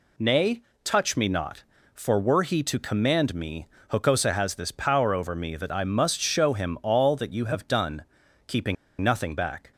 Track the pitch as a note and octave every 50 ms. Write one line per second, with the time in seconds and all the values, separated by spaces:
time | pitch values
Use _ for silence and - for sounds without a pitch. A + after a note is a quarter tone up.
0 | _ _ _ _ A2 A2+ B2 D3 F3+ G#3+ A#3 A#3 _ _ _ _ _ - - G#3
1 | - - - - A2 G2 F#2 E2+ D#2 - - - - _ _ _ _ _ _ -
2 | - - A2 G#2 G2 A#2 C#3 F3 F3+ - F#3 D#3 C#3+ - - A#2+ - - G#2+ G#2
3 | A2 C3 D#3 E3+ D3+ B2 E2+ E2+ E2 D#2 D#2 E2 D#2 _ _ - - _ - G#2+
4 | - C#3+ C3+ B2 - A2+ F2 G2+ G2+ F#2+ - - F2 - - - - C#3 C#3 C#3
5 | B2 G#2+ G2 F#2 F2 F2 F2 E2+ E2+ E2 D#2+ D#2 F#2+ F2 D#2+ G2 F#2+ F#2+ G2 A2+
6 | D3+ E3+ - - - - - F3 D#3 D3 B2+ G2+ F#2 F2 E2+ - - G#2+ A2 B2
7 | C3 C#3+ D3+ C#3+ A#2 E2 F2+ A2+ A#2+ A2 D3+ G2 - _ B2 A#2 F#2+ D#2 D2+ D2
8 | - _ _ _ _ _ _ _ _ - - A#2 - G#2+ F#2 _ _ _ _ -
9 | F#2 A2+ A#2+ - - E2+ D#2 E2+ F2+ D#2 C2+ - _ - _